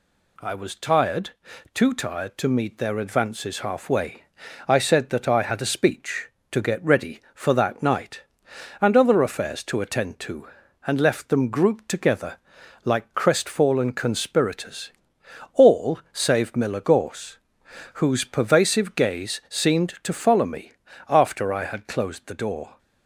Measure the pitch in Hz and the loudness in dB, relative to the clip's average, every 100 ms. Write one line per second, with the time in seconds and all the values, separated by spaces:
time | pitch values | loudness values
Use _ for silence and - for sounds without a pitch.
0 | _ _ _ - 104 98 98 - - 160 | _ _ _ -14 -10 -10 -10 -12 0 2
1 | 120 127 202 _ - - _ - 262 254 | 2 -2 -8 _ -20 -20 _ 0 0 0
2 | 90 87 95 - 139 127 110 - 113 107 | -6 -6 -8 -4 0 0 -2 -4 -4 -4
3 | 101 127 107 110 101 - 107 92 - 123 | 0 0 0 -4 -10 -8 -8 -8 -2 -2
4 | 87 - _ _ - - - 135 - 156 | -2 -10 _ _ -20 -12 2 2 4 2
5 | 131 127 - 117 104 113 127 - 165 - | 2 -4 0 0 0 -4 -4 2 0 0
6 | - - - _ _ 127 113 110 165 135 | -10 -10 -10 _ _ -2 -2 -2 2 2
7 | 82 - _ - - 123 98 - 143 113 | 2 -16 _ -4 2 2 2 0 -2 -2
8 | - - _ _ _ - - - 202 233 | -4 -20 _ _ _ -20 -20 0 4 6
9 | 247 202 127 - 82 76 - 117 101 127 | 6 4 2 -2 -6 -8 -6 -6 -4 -4
10 | 95 80 - 80 - - _ _ - 139 | -4 -8 -12 -12 -14 -20 _ _ -4 0
11 | 151 - - 139 123 117 196 220 - 190 | 0 0 -2 0 0 2 2 0 -6 -2
12 | 151 104 85 - _ - - - 123 117 | 0 0 -6 -14 _ -20 -20 -8 -2 -2
13 | _ - 180 - - - 143 135 123 123 | _ 0 0 0 -6 0 2 2 -2 -2
14 | 123 107 - 165 110 - - - - _ | -4 -4 -2 0 -2 -4 -14 -14 -16 _
15 | _ _ - - - - 254 87 107 160 | _ _ -20 -20 -6 6 8 8 -2 -6
16 | _ - - 123 113 123 110 98 - 143 | _ -4 0 2 0 -2 -2 -2 4 4
17 | 76 - - - _ _ _ - - - | 2 -12 -18 -20 _ _ _ -20 -18 -2
18 | 147 127 - - 110 156 196 220 185 - | 0 0 -2 -4 4 4 4 0 -2 -2
19 | 113 87 98 - _ - 160 160 175 - | -2 -2 -8 -12 _ -2 2 2 0 -4
20 | - - - 220 98 76 - _ _ - | -10 0 2 4 2 -6 -14 _ _ -20
21 | - 151 135 - 98 98 95 104 - - | 2 4 4 0 -4 -2 -4 -10 -6 -4
22 | 95 82 - - 110 80 73 - _ _ | -4 -6 -14 -8 -6 -6 -10 -18 _ _